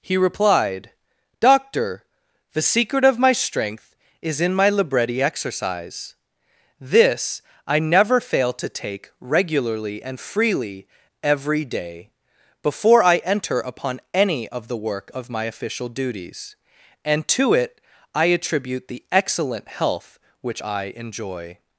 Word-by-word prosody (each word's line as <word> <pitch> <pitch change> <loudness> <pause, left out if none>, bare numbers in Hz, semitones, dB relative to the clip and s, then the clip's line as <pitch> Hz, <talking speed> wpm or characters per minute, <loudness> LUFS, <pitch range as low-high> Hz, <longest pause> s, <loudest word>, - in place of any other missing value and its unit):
He 185 - -1
replied, 185 - +2 0.5
"Doctor, 270 - +3 0.5
the 155 - -1
secret 240 - +3
of 265 -3 +6
my 260 0 +6
strength 110 - -3 0.3
is 160 -1 -3
in 180 +1 +2
my 195 +1 +5
libretti 135 -11 0
exercise. 145 +4 -4 0.6
This 470 +2 +3 0.3
I 150 - +3
never 185 +11 +5
fail 135 - 0
to - - -6
take 100 -1 -9
regularly 115 - -1
and 130 0 -9
freely 150 - -2 0.3
every 145 +1 +1
day 85 - -8 0.5
before 225 +10 +5
I 175 -1 +6
enter 190 -8 -1
upon 125 0 -6
any 180 - +2
of 120 -2 -9
the 120 - -5
work 105 -2 -6
of 130 -1 -9
my 110 -2 -4
official 115 +2 -6
duties, 120 -7 -7 0.5
and 150 0 0
to 270 +10 +4
it - - 0 0.3
I 160 +2 +3
attribute 150 -8 0
the 125 - -11
excellent 175 -8 +1
health - - -4 0.2
which - - -6
I 100 -2 -5
enjoy." 95 -7 -10
150 Hz, 130 wpm, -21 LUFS, -, 0.6 s, of